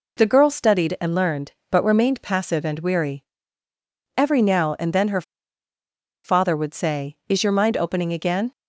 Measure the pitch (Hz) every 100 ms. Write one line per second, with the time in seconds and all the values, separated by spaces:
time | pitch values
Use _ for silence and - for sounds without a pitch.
0 | _ - 214 262 294 - 220 196 160 -
1 | 170 170 180 147 143 _ _ 180 208 214
2 | 247 269 - 190 - 160 160 151 175 180
3 | 151 139 _ _ _ _ _ _ _ _
4 | _ - 277 285 202 185 156 - 170 185
5 | 208 196 - _ _ _ _ _ _ _
6 | _ _ - 180 185 156 151 - 165 147
7 | 139 - _ 196 208 196 214 226 170 180
8 | 170 170 175 180 240 _